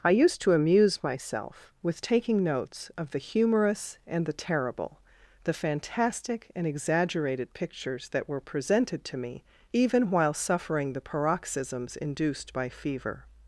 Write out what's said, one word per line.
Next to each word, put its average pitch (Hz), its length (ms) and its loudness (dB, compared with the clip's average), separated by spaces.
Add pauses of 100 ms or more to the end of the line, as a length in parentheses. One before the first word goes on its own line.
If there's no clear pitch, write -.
I 180 60 6
used 254 320 6
to 185 120 6
amuse 175 500 6
myself - 680 -6 (120)
with 170 180 -2
taking 233 420 2
notes 143 540 -2
of 160 140 -8
the 139 80 -4
humorous 214 880 0
and 170 180 -2
the 156 80 -4
terrible, 127 680 -4 (440)
the 165 100 -2
fantastic 226 1000 -2
and 175 100 -4
exaggerated 151 880 -2
pictures - 560 -8
that - 180 -2
were 139 140 -6
presented 190 640 0
to - 120 -8
me 123 260 -8 (280)
even 247 380 4
while 165 240 4
suffering 151 600 -2
the 131 80 -6
paroxysms 139 960 -4
induced 147 580 -4
by 127 160 -2
fever. 127 560 -6 (220)